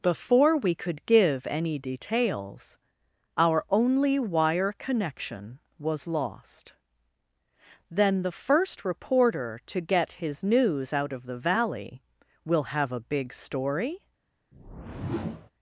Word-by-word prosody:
Before 250 Hz, -, +4 dB
we 190 Hz, -, +1 dB
could 170 Hz, -2 st, -7 dB
give 180 Hz, -, +5 dB
any 155 Hz, 0 st, -2 dB
details, 135 Hz, -, -3 dB, 0.6 s
our 160 Hz, 0 st, +4 dB
only 260 Hz, +6 st, +3 dB
wire 180 Hz, -4 st, +1 dB
connection 160 Hz, -, -5 dB, 0.2 s
was 155 Hz, 0 st, -4 dB
lost." 155 Hz, -4 st, -6 dB, 1.2 s
"Then 195 Hz, 0 st, +3 dB
the 185 Hz, -, -2 dB
first 305 Hz, -, +1 dB
reporter 180 Hz, -, +1 dB
to 185 Hz, -, -3 dB
get 175 Hz, 0 st, +1 dB
his 155 Hz, -5 st, -6 dB
news 195 Hz, -, +2 dB
out 145 Hz, -1 st, -1 dB
of 125 Hz, -1 st, -10 dB
the 125 Hz, -1 st, -7 dB
valley 175 Hz, -, -1 dB, 0.4 s
will 155 Hz, -5 st, 0 dB
have 145 Hz, -3 st, 0 dB
a 120 Hz, -2 st, -7 dB
big 135 Hz, -4 st, -3 dB
story?" 150 Hz, -, -4 dB
170 Hz, 110 wpm, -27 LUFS, 140-220 Hz, 1.2 s, give